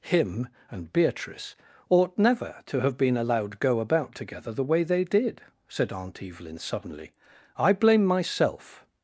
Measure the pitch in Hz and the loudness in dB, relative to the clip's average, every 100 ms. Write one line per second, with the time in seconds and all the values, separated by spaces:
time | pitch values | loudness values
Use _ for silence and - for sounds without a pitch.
0 | - 175 104 98 127 _ _ 101 85 170 | 0 0 0 -4 -8 _ _ -12 -4 0
1 | 156 - - - - - _ _ _ 180 | 0 -2 -12 -12 -16 -18 _ _ _ 2
2 | 180 - 214 254 82 - - 135 135 131 | 2 2 2 2 -4 -10 -6 -2 0 2
3 | 131 123 120 117 104 - 131 117 113 160 | 2 2 0 0 -2 -2 0 0 2 0
4 | 131 - 104 87 - 113 135 165 165 180 | -2 -10 -12 -10 -8 -4 0 0 2 0
5 | 180 202 254 - - _ _ - 117 95 | 2 2 0 -6 -20 _ _ -2 -2 -2
6 | 92 - 92 85 85 82 - 107 90 76 | -8 -10 -12 -12 -12 -12 -6 -6 -6 -12
7 | 78 _ _ - _ - 143 190 220 220 | -14 _ _ -20 _ 0 2 4 4 6
8 | 196 185 - - 143 - - - _ _ | 4 2 -2 0 0 0 -18 -20 _ _